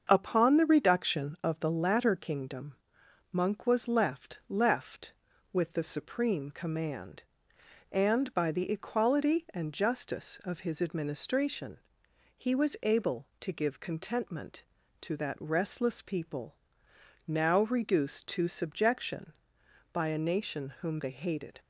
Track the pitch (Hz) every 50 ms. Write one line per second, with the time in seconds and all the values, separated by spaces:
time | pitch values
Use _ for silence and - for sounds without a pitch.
0 | _ - 202 190 - - - 220 226 254 285 311 330 294 311 302 - 190 180 180
1 | - - - 151 139 147 151 - - 165 160 _ - 160 165 165 165 180 202 233
2 | 247 233 190 - - - 151 139 135 131 - 127 131 147 131 _ _ _ _ _
3 | _ - _ _ _ _ - 180 180 190 208 - - 240 240 240 - 240 233 233
4 | 208 139 135 - - - - - _ _ 202 202 233 233 143 131 - - - -
5 | - - _ _ _ _ _ _ _ _ - 185 165 - _ 170 160 - - 151
6 | - - - - 240 240 202 151 139 147 - - 180 160 156 160 165 156 139 104
7 | 92 95 - - - _ _ _ _ _ _ _ - - - - _ _ - 196
8 | 196 208 220 247 277 220 _ 180 170 165 151 180 185 - 214 - - - - 220
9 | 220 240 277 294 294 294 320 330 - - - 180 160 151 147 - 196 226 247 -
10 | - - - - - - - - - 185 175 - - 175 156 - 175 165 - 165
11 | 151 147 147 - - - 254 269 285 285 - - 143 110 - - _ _ _ _
12 | _ _ _ _ _ _ _ _ - 247 254 254 294 294 - - - 214 220 233
13 | - 165 127 117 - _ _ _ - 196 170 - 151 147 135 - - - 165 165
14 | - - 233 247 - - - 147 95 - - - _ _ _ _ _ _ _ _
15 | - - 160 143 156 139 - - - 151 160 170 202 - - - 240 240 - -
16 | - - 202 180 160 _ - 131 117 - _ _ _ _ _ _ _ _ _ -
17 | - - _ _ _ - 156 156 160 165 170 196 220 214 247 247 214 - 202 160
18 | 139 139 - - - - - - 170 170 - - 165 151 - - 214 220 247 -
19 | - - - - - - - _ _ _ _ _ _ _ _ - _ _ _ 175
20 | 160 156 156 156 156 165 175 202 214 - - 151 139 135 - - - 165 156 156
21 | 143 131 131 131 151 180 160 147 127 - - - _